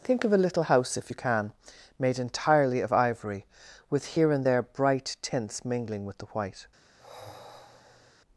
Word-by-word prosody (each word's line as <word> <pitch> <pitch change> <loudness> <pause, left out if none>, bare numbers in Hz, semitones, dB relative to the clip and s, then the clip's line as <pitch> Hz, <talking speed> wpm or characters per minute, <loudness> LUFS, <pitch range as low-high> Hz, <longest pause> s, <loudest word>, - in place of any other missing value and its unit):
Think 255 -1 +1
of 230 -3 +2
a - - +8
little 180 -3 +2
house, 130 -4 +3
if - - -9
you 120 - -8
can, 110 -4 -1 0.5
made 130 0 0
entirely 130 +1 +3
of - - -4
ivory, 105 -5 +1 0.4
with 145 +3 -2
here 160 -2 +4
and 135 -2 +1
there 125 -2 +3
bright 135 +2 -1
tints 115 -8 -5
mingling 115 -5 -5
with 100 -1 -11
the 105 - -13
white. 105 -3 -7
125 Hz, 160 wpm, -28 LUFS, 110-145 Hz, 0.5 s, a